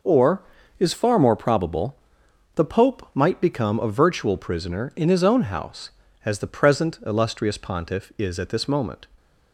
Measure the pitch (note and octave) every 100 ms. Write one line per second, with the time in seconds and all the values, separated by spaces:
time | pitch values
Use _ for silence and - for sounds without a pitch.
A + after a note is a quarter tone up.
0 | G3 D3 C3 F#3+ - - _ _ F3 -
1 | A#3 A#3 B2+ G#2+ - A2 E2+ D#2 A2 -
2 | _ _ _ _ _ - D3+ - C4 B3
3 | - C3+ D3+ - F3 - G#2+ A2 A2+ G2+
4 | E3+ - A2+ F#2 - F2 F2 F2+ C3+ -
5 | D#3 F#3 F#3 B3 B2 F2+ - - - _
6 | _ _ A2 G#2 F#2 - D3 C#3 E3 -
7 | A2 G#2+ A2+ - G#2+ - - F2+ E2 F#2
8 | - - G2 F2 F2 - - C#3+ G2+ -
9 | - - _ _ _